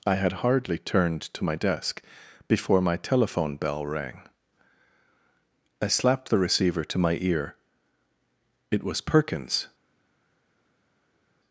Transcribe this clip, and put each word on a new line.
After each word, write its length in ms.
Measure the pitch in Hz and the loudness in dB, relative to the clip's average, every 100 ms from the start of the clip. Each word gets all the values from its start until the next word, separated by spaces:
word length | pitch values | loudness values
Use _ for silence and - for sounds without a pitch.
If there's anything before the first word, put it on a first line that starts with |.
I 100 | - | 0
had 180 | 95 95 | 0 0
hardly 460 | - 123 135 120 85 | 0 0 0 0 -6
turned 420 | - 101 85 80 - | 0 2 2 -2 -8
to 100 | - | -4
my 120 | 85 | -4
desk 500 | 78 98 80 - - - - - - _ | 0 -2 -2 -6 -10 -18 -20 -20 -20 _
before 340 | 107 - 95 | 0 4 4
my 140 | 90 | 4
telephone 640 | 85 - 131 107 - 78 71 | -2 0 0 2 0 -4 -4
bell 280 | 78 73 | -4 -4
rang. 360 | 73 76 67 - - _ _ _ _ _ _ _ _ _ _ _ _ _ _ _ | -4 -6 -8 -14 -20 _ _ _ _ _ _ _ _ _ _ _ _ _ _ _
I 80 | 104 | -2
slapped 420 | - 123 131 - | 2 2 0 0
the 80 | 104 | 2
receiver 480 | 90 - 92 85 | 2 2 2 2
to 140 | 78 95 | -2 0
my 180 | 87 82 | 2 2
ear. 360 | 92 82 71 - _ _ _ _ _ _ _ _ _ _ _ | 0 0 -2 -12 _ _ _ _ _ _ _ _ _ _ _
It 140 | 104 | -2
was 180 | 92 - | -2 -6
Perkins! 680 | - 156 - 78 62 - - _ _ _ _ _ _ _ _ _ _ _ _ _ _ _ _ _ _ | 2 2 2 -6 -4 -6 -8 _ _ _ _ _ _ _ _ _ _ _ _ _ _ _ _ _ _